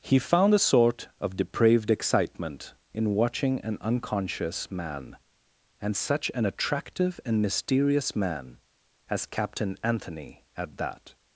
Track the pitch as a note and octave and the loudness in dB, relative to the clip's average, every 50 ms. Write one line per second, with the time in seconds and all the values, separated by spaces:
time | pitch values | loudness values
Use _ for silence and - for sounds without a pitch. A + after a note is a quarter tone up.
0 | - - C3+ C3 - - - F3 F#3+ G#3 G#2+ G2+ - - - B2 A#2 A#2+ A#2+ - | 2 4 2 2 4 4 4 4 6 4 4 4 4 4 6 6 6 4 2 -2
1 | - - _ _ - G2 F#2+ F#2+ F#2 - - - A#2 A2+ A#2 A#2 G#2+ G#2 A2 - | -14 -20 _ _ -6 -4 -2 -2 -4 -2 2 4 6 6 6 6 4 2 0 0
2 | - - - G#2 F2+ - _ - F2 D#2+ C#2+ C#2 - - - _ _ _ - A2+ | 2 2 2 2 2 0 _ -6 -6 -6 -6 -8 -14 -18 -18 _ _ _ -4 -2
3 | A2+ G#2+ G2+ G2+ A#2 A#2+ - - - C3 C3+ - - A2 G#2+ - - A2 A#2+ B2 | 0 2 2 2 2 0 0 -2 0 0 0 -2 -2 -4 -6 -4 -2 -2 -2 -2
4 | - - A2 G2+ F#2+ F2+ - - F2+ E2 - - - - F#2+ F2+ E2+ D#2+ D2 C#2+ | -2 -2 -2 -2 -2 -2 -4 -4 -4 -4 -4 -6 -8 -8 -6 -6 -6 -6 -6 -8
5 | C2 A#1 A1+ - _ _ _ _ _ _ _ _ _ _ _ _ G#2 G#2 G#2 - | -8 -12 -16 -20 _ _ _ _ _ _ _ _ _ _ _ _ -4 -4 -4 -4
6 | - - C#3+ D3+ - - - B2+ A2+ G2+ - - - - D3 C#3+ - - _ - | -2 -2 -2 -2 -2 -4 -2 0 -2 -2 0 -2 -2 -2 -2 -2 -4 -8 _ -2
7 | F3+ F3+ F3 - _ A#2+ A2+ G#2+ G#2 G2 - - - - C3 C3+ C#3 C#3+ C#3+ C#3+ | -2 -2 -2 -6 _ 0 0 2 2 0 -2 -4 -2 0 0 2 2 2 0 0
8 | C3+ - - G#2+ G2 F2+ D#2+ C#2+ C2 B1+ A#1 - _ _ _ _ _ _ _ _ | -2 -2 -2 -2 -2 -2 -2 -4 -8 -12 -18 -20 _ _ _ _ _ _ _ _
9 | _ - G#2+ F#2+ - _ - - G#2+ - - - A2 G2 F#2 - - A#2 A#2 A2 | _ -6 -4 -4 -4 _ -2 -4 -4 -2 -2 -4 -4 -4 -2 -2 -2 -2 -2 -2
10 | - - E2 D#2+ C#2+ B1 - _ _ _ _ - F2+ D#2+ C#2 - E2 C2 - - | -4 -8 -10 -10 -10 -12 -16 _ _ _ _ -8 -8 -8 -4 -6 -6 -6 -6 -10
11 | _ - - _ _ _ _ | _ -20 -20 _ _ _ _